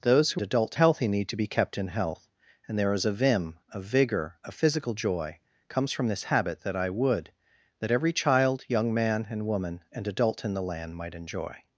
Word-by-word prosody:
Those 135 Hz, +5 st, +6 dB
who -, -, -3 dB
adult 110 Hz, +2 st, 0 dB
healthy 165 Hz, -6 st, +5 dB
need 100 Hz, -1 st, 0 dB
to 110 Hz, -2 st, -3 dB
be 105 Hz, -, +1 dB
kept 105 Hz, -, 0 dB
in 95 Hz, -, -2 dB
health, 90 Hz, -, -4 dB, 0.4 s
and 110 Hz, -, -5 dB
there 100 Hz, -1 st, +2 dB
is 100 Hz, +1 st, +1 dB
a -, -, +3 dB
vim, 100 Hz, -8 st, +1 dB, 0.2 s
a 100 Hz, -, -7 dB
vigor, 105 Hz, -, +1 dB
a -, -, -9 dB
physical 155 Hz, -6 st, +1 dB
joy, 85 Hz, -7 st, -3 dB, 0.3 s
comes 135 Hz, +1 st, -1 dB
from 125 Hz, -4 st, 0 dB
this 105 Hz, -, -3 dB
habit -, -, 0 dB
that 95 Hz, -1 st, -3 dB
I 95 Hz, 0 st, -1 dB
would 125 Hz, +4 st, 0 dB, 0.5 s
that 110 Hz, +1 st, -3 dB
every 165 Hz, +8 st, +3 dB
child, 130 Hz, -4 st, +4 dB
young 115 Hz, -1 st, +1 dB
man 110 Hz, -1 st, +1 dB
and 105 Hz, -1 st, -4 dB
woman, 90 Hz, -5 st, -3 dB
and 115 Hz, -4 st, -7 dB
adult 110 Hz, +2 st, 0 dB
in 105 Hz, -3 st, -2 dB
the 95 Hz, -, -3 dB
land 85 Hz, -2 st, -6 dB
might 85 Hz, +1 st, -8 dB
enjoy. 85 Hz, -1 st, -8 dB
110 Hz, 210 wpm, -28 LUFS, 95-125 Hz, 0.5 s, Those